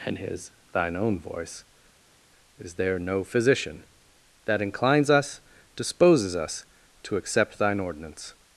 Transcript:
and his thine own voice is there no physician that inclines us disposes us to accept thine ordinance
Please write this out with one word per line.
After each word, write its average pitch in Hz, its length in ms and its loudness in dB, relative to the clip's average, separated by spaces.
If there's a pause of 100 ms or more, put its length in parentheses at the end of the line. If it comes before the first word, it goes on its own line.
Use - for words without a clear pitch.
and 101 120 -4
his 92 340 -8 (200)
thine 87 240 -2
own 101 240 0
voice 85 440 -10 (960)
is 90 160 -14
there 95 240 0
no 92 260 -2
physician 120 600 0 (600)
that 107 160 0
inclines 131 480 2
us 143 320 2 (360)
disposes 120 580 4
us 80 300 -6 (400)
to 104 120 -4
accept - 420 0
thine 101 220 0
ordinance 80 540 -10 (220)